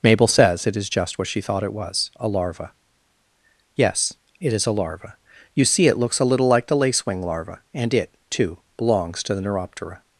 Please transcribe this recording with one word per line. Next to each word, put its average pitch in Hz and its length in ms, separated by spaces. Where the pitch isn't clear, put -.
Mabel 113 240
says 92 380
it 104 100
is 101 140
just - 300
what 92 100
she 104 140
thought 101 220
it 101 100
was - 420
a 113 120
larva. 90 440
Yes, - 400
it 139 140
is 104 120
a 113 60
larva. 85 440
You 139 100
see 165 240
it - 100
looks 120 220
a 139 40
little 127 240
like 120 200
the 151 80
lacewing 123 480
larva, 82 380
and 117 220
it, 104 220
too, 92 300
belongs 95 480
to 107 100
the 98 60
Neuroptera. 92 600